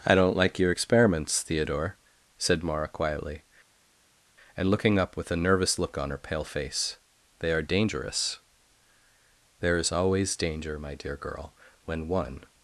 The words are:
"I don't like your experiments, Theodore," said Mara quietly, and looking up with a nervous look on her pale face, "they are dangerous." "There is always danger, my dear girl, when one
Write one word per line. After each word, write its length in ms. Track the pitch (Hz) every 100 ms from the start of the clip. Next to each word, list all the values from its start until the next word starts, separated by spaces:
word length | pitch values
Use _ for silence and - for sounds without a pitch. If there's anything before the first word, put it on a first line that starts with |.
"I 100 | -
don't 220 | 95 92 90
like 200 | 92 -
your 140 | 90
experiments, 720 | 87 - 117 117 82 78 -
Theodore," 560 | - 78 76 71 85 - _ _ _ _
said 260 | - 85
Mara 240 | 80 76 76
quietly, 560 | - 80 73 76 76 _ _ _ _ _ _ _ _ _ _ - -
and 120 | 95
looking 300 | 104 113 98
up 160 | 90
with 160 | - -
a 60 | 85
nervous 420 | 87 95 92 -
look 180 | 87 -
on 140 | 69
her 60 | 69
pale 260 | - 78
face, 540 | 73 73 67 - - - _ _ _ _
"they 140 | 82
are 100 | 80
dangerous." 760 | 76 90 107 69 - - - - _ _ _ _ _ _ _ _ _ _ _ _
"There 160 | 87 85
is 160 | 82
always 420 | 82 95 95 95
danger, 420 | - 85 78 78 76
my 180 | 73
dear 200 | 71 71
girl, 400 | 71 - - 76 _ - _
when 240 | - 80 80
one 360 | 92 65 67 - _